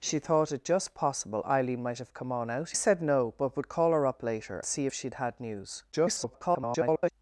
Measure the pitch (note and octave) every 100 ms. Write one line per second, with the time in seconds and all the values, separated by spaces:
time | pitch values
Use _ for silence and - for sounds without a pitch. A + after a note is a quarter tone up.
0 | - D#3 - D#3 D#3 C#3 - F#3 - -
1 | D3 - - G#2 - C3+ B2+ B2 A#2+ A#2+
2 | B2 - B2+ B2 A#2 A#2+ E3 - A3+ F#3
3 | D#3 C#3 A#2 - C3+ - C3+ - E3 D#3
4 | C3+ - A#2+ A2 - F#2+ - - C3+ -
5 | C3 - B2 - A#2 G#2 F#2+ - _ -
6 | E3+ - B2 - - F3 A#2+ A#2+ D#3 D#3+
7 | F3 _